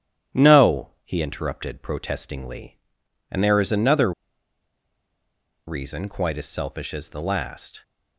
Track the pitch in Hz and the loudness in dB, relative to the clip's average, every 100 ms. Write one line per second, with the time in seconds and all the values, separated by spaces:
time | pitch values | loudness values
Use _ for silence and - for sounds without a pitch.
0 | _ _ _ - 147 147 104 69 - _ | _ _ _ 4 8 10 8 4 -6 _
1 | _ 87 73 - 73 - 76 65 - 73 | _ -4 -4 -4 -6 -4 -8 -10 -6 -6
2 | - 73 - 69 64 60 - _ _ _ | -4 -6 -6 -8 -8 -12 -14 _ _ _
3 | _ _ _ 90 104 104 98 104 120 147 | _ _ _ -2 2 2 2 0 2 2
4 | 110 87 _ _ _ _ _ _ _ _ | 0 -2 _ _ _ _ _ _ _ _
5 | _ _ _ _ _ _ - 78 69 76 | _ _ _ _ _ _ -10 -8 -6 -8
6 | 95 - 87 73 - - 67 - 76 76 | -8 -4 -4 -2 -4 -4 -6 -6 -8 -8
7 | 69 73 85 98 62 - - - _ _ | -8 -6 -4 -4 -4 -10 -14 -14 _ _
8 | _ | _